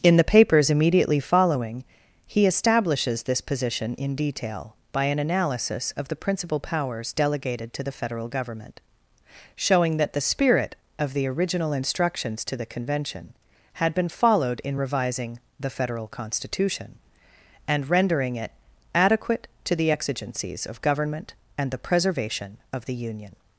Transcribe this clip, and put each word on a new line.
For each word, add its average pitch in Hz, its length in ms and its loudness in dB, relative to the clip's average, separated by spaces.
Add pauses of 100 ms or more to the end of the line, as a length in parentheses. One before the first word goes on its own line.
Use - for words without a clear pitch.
In 170 140 8
the 165 60 8
papers 156 480 6
immediately 151 480 4
following, 135 640 0 (420)
he 202 220 2
establishes 180 720 2
this 127 180 0
position 123 560 -4
in 139 200 -4
detail 117 600 -6 (160)
by 139 140 0
an 143 140 0
analysis 151 760 -2
of 143 120 -6
the 156 80 -4
principal 175 440 -2
powers 131 540 -6
delegated 131 600 -2
to 143 100 -6
the 135 80 -4
Federal 117 360 -6
Government, 120 540 -8 (760)
showing 170 420 2
that 151 160 0
the 143 140 -2
spirit 208 480 2 (220)
of 139 160 -2
the 135 140 0
original 165 440 -2
instructions 135 720 -2
to 131 120 -6
the 117 80 -4
Convention 135 680 -6 (400)
had 165 200 0
been 175 160 0
followed 156 540 2
in 139 120 -2
revising 127 680 -2 (200)
"the 135 100 -4
Federal 117 380 -4
Constitution" - 920 -4 (680)
and 147 220 0
rendering 156 480 2
it 113 140 -6 (440)
"adequate 214 540 2 (160)
to 175 100 2
the 160 160 2
exigencies 117 800 -4
of - 160 -10
government 151 500 -2 (240)
and 139 140 -2
the 120 120 -8
preservation 143 760 0 (140)
of 127 120 -6
the 127 100 -4
Union." 107 420 -8 (220)